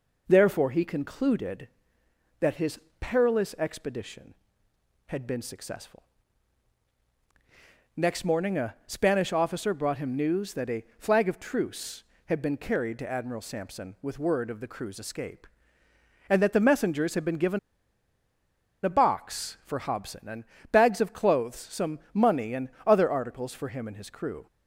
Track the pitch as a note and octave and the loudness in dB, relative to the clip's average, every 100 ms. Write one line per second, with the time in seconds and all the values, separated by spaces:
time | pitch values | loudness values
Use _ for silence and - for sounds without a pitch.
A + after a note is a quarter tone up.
0 | _ _ - F#3 G3+ F3 C3+ C3 F3 D3+ | _ _ 6 8 8 4 0 0 -2 -4
1 | C#3 - C4+ A3+ F#2 F#2+ - _ _ _ | -6 -2 0 0 -2 -8 -14 _ _ _
2 | _ _ _ _ D#3 - D#3 - _ _ | _ _ _ _ -2 0 -4 -6 _ _
3 | - B3 A#3+ A3+ G3 - D#3 - C#3+ B2 | -2 2 4 2 -2 -4 -6 -4 -8 -8
4 | G2+ - - - _ _ _ _ _ _ | -10 -16 -20 -20 _ _ _ _ _ _
5 | _ D3 B2 B2 - G2+ - - - - | _ -10 -6 -6 -8 -14 -12 -14 -14 -20
6 | _ _ _ _ _ _ _ _ _ _ | _ _ _ _ _ _ _ _ _ _
7 | _ _ _ _ _ - - _ _ - | _ _ _ _ _ -20 -20 _ _ -2
8 | E3+ F3 F3+ D#3+ G3 F3+ A2+ - - - | -2 0 0 0 0 -2 -4 -8 -16 0
9 | G3 G3 C#3+ E3 E3 F3+ G#3 D#3+ D3 C3+ | 2 2 2 0 0 0 -4 0 -2 -2
10 | C#3 C3 D3+ F3+ G3+ C#3+ B2 A#2 - _ | -4 0 0 0 -4 -6 -4 -4 -8 _
11 | - G#3+ F#3 - - B3 G#2+ - - - | 2 4 4 -2 -4 -2 -2 -4 -12 -14
12 | _ _ - D#3+ D3 C#3+ - G#3 A#2 A#2 | _ _ -4 -2 0 -4 -2 -2 -2 -4
13 | B2+ B2+ A#2+ A#2 - A2 F#2+ - F#2 F#2+ | -6 -6 -6 -8 -8 -10 -10 -12 -12 -10
14 | C#3 C#3 D#3 D3 A#2 A2 B2 - A#2 G2 | -10 -4 -2 0 -2 -8 -12 -8 -10 -8
15 | - - G#2 F#2 - _ _ _ _ _ | -12 -10 -10 -12 -20 _ _ _ _ _
16 | _ _ _ G3 G3+ G#3 A#3 C#4+ F#3+ D3 | _ _ _ 4 4 6 6 4 2 0
17 | E3 F3+ D#3+ E3 F3+ G3+ _ _ _ _ | 0 0 -2 0 0 -2 _ _ _ _
18 | _ _ _ _ _ _ _ _ F#3+ F#3+ | _ _ _ _ _ _ _ _ 0 4
19 | A3+ G2 - - - - - C#3 - A2 | 4 2 -6 -10 -10 -14 -8 -6 -4 -4
20 | G2 - G#2+ A2+ - - - G#3+ A#3 G3+ | -6 -16 -12 -12 -14 -20 2 6 6 4
21 | G3+ - G#3 C#3+ A#2 - - - E3 D#3 | -2 2 4 4 0 -8 -14 -6 -4 -6
22 | _ G3+ A#3 D3+ A2 B2+ C3 - - G#3 | _ 4 4 4 -2 -6 -8 -4 4 6
23 | F3 C#3+ A#2+ C3 B2+ - C3+ C3 A2+ G2+ | 6 2 -4 -8 -10 -8 -8 -6 -8 -10
24 | G2+ - D#3 F#2+ - _ | -16 -8 -8 -8 -14 _